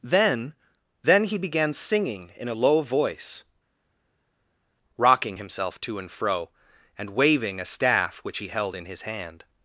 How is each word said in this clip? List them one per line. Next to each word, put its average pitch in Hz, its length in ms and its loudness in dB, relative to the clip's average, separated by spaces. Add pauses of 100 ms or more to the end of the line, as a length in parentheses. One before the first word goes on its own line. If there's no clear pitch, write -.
Then 143 520 2 (480)
then 202 220 6
he 214 120 -4
began 156 360 0
singing 117 640 -2
in 120 120 -8
a 117 80 -2
low 139 300 4
voice, 127 640 -4 (1500)
rocking 120 400 4
himself 95 460 -8
to 107 180 -6
and 92 120 -10
fro, 92 400 -2 (460)
and 101 140 -10
waving 113 480 2
a 92 60 -8
staff 107 580 0
which - 160 -8
he 104 80 -10
held 98 300 -4
in 90 100 -12
his 90 180 -14
hand. 90 420 -12 (200)